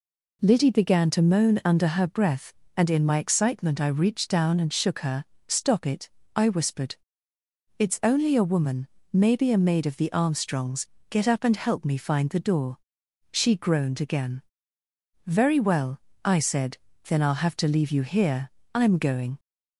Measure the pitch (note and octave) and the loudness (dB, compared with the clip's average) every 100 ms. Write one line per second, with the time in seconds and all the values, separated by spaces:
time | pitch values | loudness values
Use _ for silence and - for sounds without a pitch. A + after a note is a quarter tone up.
0 | _ _ _ _ F#3+ B3 C#4+ A3 F#3 F3+ | _ _ _ _ 2 4 4 2 2 2
1 | E3 E3+ E3+ F#3+ A3 G#3+ F3 E3+ E3 E3+ | 2 2 4 4 2 2 2 2 2 0
2 | F3+ - G3 C3+ - _ - - E3+ D#3 | -2 0 -2 -2 -8 _ -10 -2 0 2
3 | D3+ D3+ - - A3 B3 E3 C#3+ D3 C#3+ | 2 0 0 0 0 0 -4 -2 -2 0
4 | F#3+ - - F3 D#3+ E3+ D#3+ - F#3+ - | -2 -2 -4 0 0 0 -2 -2 -4 -4
5 | C#3 C3 - - _ - - G#3 C#3 C3+ | -6 -6 -10 -20 _ -4 0 0 -2 -6
6 | - - - - A3+ F3 D3+ - C3+ - | -10 -20 -8 0 0 0 -4 -6 -10 -10
7 | _ _ _ _ _ _ _ _ G#3+ - | _ _ _ _ _ _ _ _ -4 0
8 | A3 C#4 D4+ C4+ F#3 F#3 C#3+ B2+ C3+ - | 0 2 2 2 2 0 0 -4 -8 -16
9 | _ F#3 G#3+ A#3+ C4 G#3+ F3+ E3+ D3+ C#3 | _ 2 2 2 2 2 2 2 -2 -2
10 | D#3 E3+ E3 D3+ - C3+ B2+ C3+ - - | -2 0 -2 -2 -4 -6 -6 -8 -10 -16
11 | _ G#3+ G#3+ A#3 B3 G#3 A#3+ F#3 D3 C3+ | _ -2 0 0 0 0 -2 -2 -2 -4
12 | - D3 C#3+ F3+ G#3 E3 C3 B2+ _ _ | -2 -2 0 -2 -2 -2 -2 -10 _ _
13 | _ _ _ - B3 G#3 - D#3 C3+ C3 | _ _ _ -2 0 0 0 0 0 -4
14 | D3+ D3 B2+ B2+ _ _ _ _ _ _ | -4 -4 -4 -8 _ _ _ _ _ _
15 | _ _ - E3+ C4+ D4+ G3+ E3 C3 C#3 | _ _ -4 0 2 2 2 0 -2 -8
16 | - - G3+ F3 - C#3+ C3 - _ - | -16 -6 0 0 0 -2 -4 -8 _ -20
17 | - D#3 D3 C#3 E3+ - D#3 D#3 D3 C#3+ | -4 0 0 0 -2 -2 0 0 0 -2
18 | C3 G3+ F3+ C3 C3+ - _ A#3+ A#3 F3+ | -2 0 0 -2 -6 -14 _ 0 2 2
19 | C#3+ B2+ B2 C#3+ _ _ _ | 0 -2 -6 -10 _ _ _